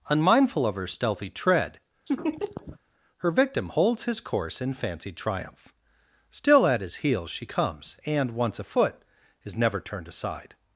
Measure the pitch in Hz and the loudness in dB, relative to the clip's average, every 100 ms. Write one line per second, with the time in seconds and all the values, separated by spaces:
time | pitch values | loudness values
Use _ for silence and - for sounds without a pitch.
0 | - 151 165 240 269 165 117 98 92 - | 0 2 6 6 4 2 0 0 -6 -2
1 | 117 101 98 - - 175 78 - _ _ | 0 0 -6 -2 2 2 0 -8 _ _
2 | - 277 330 - 415 - - - _ _ | -6 -2 -2 -4 -10 -10 -14 -18 _ _
3 | _ _ 175 175 269 - 101 - 202 233 | _ _ 0 2 2 0 -2 2 2 2
4 | - 226 - 107 82 - 131 127 104 82 | -4 -6 -4 -4 -2 -4 -6 -4 -6 -6
5 | 101 85 110 95 - _ - _ _ _ | -10 -6 -4 -4 -8 _ -20 _ _ _
6 | _ _ _ - - 294 175 117 90 - | _ _ _ -4 4 6 6 2 -2 -2
7 | 147 107 85 - 117 - 131 76 - - | 0 0 -2 -10 -6 -2 -2 -4 -14 -12
8 | - 151 127 117 117 - - 254 160 - | -4 -2 -2 0 -2 -2 -2 2 2 0
9 | _ _ _ _ 104 92 117 95 - 98 | _ _ _ _ -8 0 2 0 -6 -10
10 | 82 - 104 80 - - _ | -8 -8 -6 -8 -12 -20 _